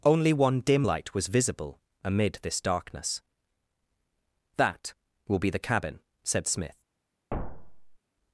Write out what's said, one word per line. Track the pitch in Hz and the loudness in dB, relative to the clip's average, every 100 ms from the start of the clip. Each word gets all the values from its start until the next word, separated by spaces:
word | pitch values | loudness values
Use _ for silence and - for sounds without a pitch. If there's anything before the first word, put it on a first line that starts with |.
Only | 147 165 160 | 6 6 4
one | 151 135 127 | 4 4 4
dim | 131 139 | 4 4
light | 117 80 - | 4 0 -4
was | 101 90 | -6 0
visible | 117 127 - 76 - _ _ | 0 0 -4 -10 -12 _ _
amid | 98 101 101 - | -2 0 0 -2
this | 85 - | -8 -4
darkness. | - 90 - 73 - - _ _ _ _ _ _ _ _ _ _ _ _ _ - | -2 -2 -4 -10 -6 -8 _ _ _ _ _ _ _ _ _ _ _ _ _ 0
"That | 120 85 - - _ _ - | 0 0 -16 -18 _ _ -2
will | 98 | 0
be | 98 | 0
the | 90 | -2
cabin," | - 113 80 - _ _ | -2 -2 -2 -12 _ _
said | - 98 - | -2 -2 -2
Smith. | - 78 - _ _ _ _ _ - - - - - - - _ _ _ | -4 -6 -12 _ _ _ _ _ -6 -6 -8 -12 -16 -18 -20 _ _ _